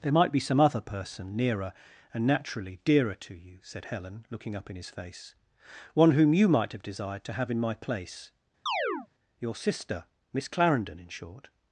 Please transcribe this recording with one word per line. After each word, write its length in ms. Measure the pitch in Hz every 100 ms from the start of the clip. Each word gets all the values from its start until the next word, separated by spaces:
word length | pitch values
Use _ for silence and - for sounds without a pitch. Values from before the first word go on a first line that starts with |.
"There 100 | 147
might 200 | 156 175
be 80 | 139
some 200 | - 135
other 220 | 151 110
person 540 | - 101 92 - 95
nearer, 380 | 107 127 104 95 - - - _
and 120 | 117
naturally 540 | 117 143 - 117 95 92
dearer 280 | - 147 117
to 200 | 95 -
you," 240 | 90 90 90
said 240 | - -
Helen, 400 | - 107 92 104 -
looking 240 | 110 117
up 140 | 101 -
in 60 |
his 140 | 92 87
face 460 | - 90 - - _ _ _ - - -
"one 200 | - 165
whom 200 | 143 151
you 160 | 165 208
might 220 | 135 104
have 100 | 104
desired 420 | - 95 98 98
to 80 | -
have 180 | 110 120
in 80 | 117
my 160 | 117
place: 560 | 107 - 110 87 - - _ _ _ - 762 - 339 - _ _ _
your 160 | 120 110
sister, 480 | 208 - - 87 - _ _
Miss 140 | 131 -
Clarendon, 540 | - 170 139 87 85
in 80 | 87
short." 400 | - 87 92 - _ _